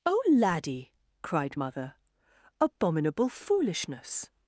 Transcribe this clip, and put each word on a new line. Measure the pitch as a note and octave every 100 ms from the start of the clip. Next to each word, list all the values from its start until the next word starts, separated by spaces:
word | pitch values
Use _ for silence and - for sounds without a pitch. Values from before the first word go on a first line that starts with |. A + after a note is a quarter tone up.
"Oh | - G#4 A#4+
Laddie!" | C4+ G3+ E3 D3 B2+ C3 _ _ _
cried | - E3 C#3+ D3
mother. | C3+ C3+ C3 - _ _ _ _ _ _
"Abominable | D#4 _ F#3 D#3+ D3+ - B3
foolishness!" | - - G4+ B3+ E3+ - B2+ - - - _